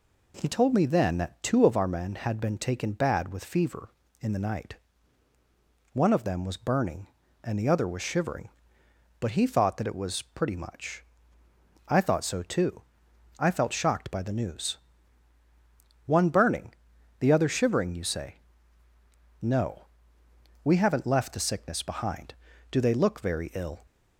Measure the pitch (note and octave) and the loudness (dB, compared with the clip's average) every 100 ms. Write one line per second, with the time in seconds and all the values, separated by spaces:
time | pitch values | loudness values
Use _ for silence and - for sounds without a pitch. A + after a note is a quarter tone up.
0 | _ _ _ - D3+ - C4 A#3+ C#3 E3+ | _ _ _ -6 -4 2 4 4 4 4
1 | G#2 F2 E2+ - - A#3 G#3 A2+ F#2+ E2+ | 4 0 -4 -6 0 6 6 4 0 -2
2 | F2+ G2+ A#2+ A2 A2 G#2 - B2 A2 G2+ | -4 -4 -4 -2 -4 -4 -4 -2 -4 0
3 | C#3 F#2+ F#2 F#2+ - F3 E3 - - _ | 0 0 -2 -8 -4 -2 -2 -4 -16 _
4 | _ _ A2 G2+ G#2 G#2 - - _ _ | _ _ -4 -2 -2 -4 -8 -20 _ _
5 | _ _ _ _ _ _ _ _ _ B2 | _ _ _ _ _ _ _ _ _ 0
6 | D3+ A#2+ G#2+ F2+ F#2 F#2 - C3+ A2+ D#2+ | 2 2 0 -4 -4 -6 -2 0 -2 -6
7 | G2 _ _ _ A#2 G#2 A#2 E3 G2 F2+ | -16 _ _ _ -6 -2 2 4 2 -4
8 | - F3 E3+ - - _ _ _ _ _ | -4 -2 -4 -10 -14 _ _ _ _ _
9 | _ _ A2+ B2+ B3+ C3 G2+ - G#2+ F#2+ | _ _ -2 2 2 4 2 0 -6 -4
10 | F#2+ - - - D3 F2+ E2 - - - | -6 -6 -10 -6 -4 -4 -10 -12 -14 -14
11 | _ _ _ _ _ _ _ _ - E3+ | _ _ _ _ _ _ _ _ 0 2
12 | F#3 F2 - F#2+ F2 - F3 - _ _ | 4 0 -2 -6 -4 -2 -2 -4 _ _
13 | _ _ _ - D#3+ - A#2 - E3 A2+ | _ _ _ -2 -2 2 -2 0 0 0
14 | - G2 F#2+ G#2+ G#2+ D2 - - _ _ | -4 -6 -4 -4 -4 -6 -10 -10 _ _
15 | _ _ _ _ _ _ _ _ _ _ | _ _ _ _ _ _ _ _ _ _
16 | - D#3+ F3 F3+ A#3 F#2 - _ _ _ | 2 4 4 4 4 2 -6 _ _ _
17 | _ _ C3 D#3 D#3+ - B3 D3+ F2 F2 | _ _ 4 6 4 2 2 2 0 -4
18 | E2+ - C#2 - _ _ _ _ _ _ | -6 -6 -8 -16 _ _ _ _ _ _
19 | _ _ _ _ A2+ B2+ E2+ - - _ | _ _ _ _ 0 0 0 -6 -20 _
20 | _ _ _ _ _ _ C#3+ F3 G3+ C3+ | _ _ _ _ _ _ 2 2 2 0
21 | - C3 - F#2+ - G#2 - E2 - - | 2 0 0 -6 -6 -6 -6 -8 -8 -6
22 | A2 D#2+ - - - - - C3+ A#2+ A#2 | -6 -6 -14 -20 -20 -20 -4 0 2 2
23 | G#3 G#3 F#2+ E2 E2+ F#2+ E2+ E2 _ _ | 0 0 -4 -4 -6 -8 -8 -10 _ _
24 | _ | _